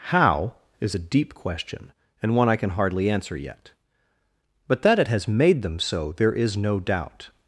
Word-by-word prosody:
How, - - +3 0.2
is 105 -1 -3
a 85 -4 -6
deep 140 - 0
question, 85 -3 -9 0.3
and 110 +2 0
one 120 0 +5
I 115 - +4
can 105 -2 -3
hardly 95 +1 0
answer 100 -3 -3
yet. - - -13 1.0
But 130 - +1
that 220 +3 +6
it - - +2
has 105 -7 -1
made 135 - +4
them 85 -2 -6
so 75 -4 -2
there 110 +5 +2
is 115 -3 -1
no 105 0 -1
doubt. 90 - -5
105 Hz, 185 wpm, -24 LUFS, 95-115 Hz, 1.0 s, that